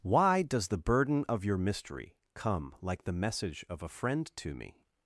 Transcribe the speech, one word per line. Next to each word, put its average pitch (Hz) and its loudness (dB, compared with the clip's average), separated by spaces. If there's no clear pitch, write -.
Why 185 6
does 131 0
the 95 0
burden 135 2
of 104 -2
your 101 2
mystery 92 -4
Come 82 -2
like 92 -6
the 87 -2
message 101 -4
of 82 -8
a 85 -8
friend 143 -4
to 73 -8
me? 50 -14